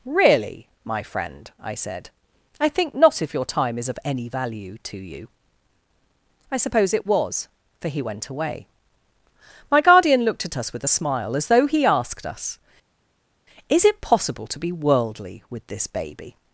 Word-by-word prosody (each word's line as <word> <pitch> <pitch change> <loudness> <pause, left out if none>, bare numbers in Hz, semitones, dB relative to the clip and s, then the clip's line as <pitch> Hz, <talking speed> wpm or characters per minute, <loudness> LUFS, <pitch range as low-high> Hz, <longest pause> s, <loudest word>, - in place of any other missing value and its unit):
'Really, 325 +10 +3 0.2
my - - -5
friend,' - - -9
I - - -8
said, - - -8 0.5
'I 300 +1 +3
think 330 -1 -2
not 320 - +6
if 155 -4 -5
your 130 - -3
time 120 -2 -2
is 120 +2 -5
of 125 - -7
any 130 -4 -5
value 115 -6 -7
to 100 - -10
you.' 95 -3 -13 1.2
I 265 - -1
suppose 220 -5 +1
it 215 - -1
was, 205 +1 -1 0.3
for - - -6
he 150 -2 -4
went 110 -3 -7
away." 150 +3 -7 1.0
My 290 +1 +6
guardian 320 -8 +7
looked 220 -4 -1
at 165 -6 -7
us 120 +1 -5
with 120 - -10
a 140 - +2
smile, 135 - 0
as 150 - -2
though 245 +4 +5
he 300 -1 +1
asked - - +1
us, - - -7 1.1
"Is 345 +5 +4
it 420 0 +4
possible 235 -3 0
to 145 - -6
be 170 +3 -4
worldly 120 - -1
with - - -12
this - - -5
baby?" - - -10
150 Hz, 170 wpm, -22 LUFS, -, 1.2 s, guardian